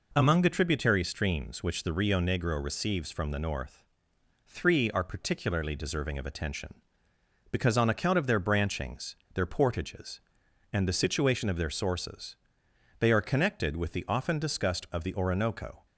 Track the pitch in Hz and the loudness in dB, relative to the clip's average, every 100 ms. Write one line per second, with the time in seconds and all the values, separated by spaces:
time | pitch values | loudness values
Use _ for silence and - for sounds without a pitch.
0 | _ 147 139 170 175 - 190 151 120 101 | _ 4 6 6 4 2 2 4 4 4
1 | 85 - 101 80 58 - 87 - 90 82 | 2 0 0 0 -4 -4 -4 -2 -4 0
2 | 104 95 90 92 85 76 71 - 107 95 | 2 2 2 0 0 -2 -4 -4 -2 -2
3 | 76 - 73 71 80 71 64 _ _ _ | -4 -6 -4 -2 -2 -4 -6 _ _ _
4 | _ _ _ _ _ - 180 160 113 101 | _ _ _ _ _ 0 2 4 2 0
5 | 87 - - 180 107 85 76 73 73 76 | -2 -6 -6 -4 0 -2 -2 -4 -4 -4
6 | 73 69 67 - 78 67 - - _ _ | -4 -4 -6 -6 -6 -6 -12 -18 _ _
7 | _ _ _ _ _ 110 127 113 117 107 | _ _ _ _ _ 0 2 4 2 2
8 | 175 185 131 107 90 104 101 - 64 60 | 0 0 2 0 2 2 2 -2 -8 -8
9 | - - _ - 90 - 135 104 - - | -14 -16 _ -4 -2 2 2 2 -6 -10
10 | - - _ _ _ _ _ 101 95 90 | -16 -16 _ _ _ _ _ 0 0 2
11 | - - 139 123 107 85 80 - 98 90 | 0 2 2 2 0 -2 -2 -2 -2 -2
12 | - - - - _ _ _ _ _ _ | -6 -12 -16 -18 _ _ _ _ _ _
13 | 113 110 - 135 190 - 80 78 82 92 | 4 4 4 2 2 0 -2 -2 -4 -4
14 | - 117 - 156 151 - 95 90 - 87 | -2 -2 0 -2 -2 0 -2 -2 -6 -6
15 | 90 98 92 92 113 - 53 - _ | -4 0 0 2 0 -2 -10 -12 _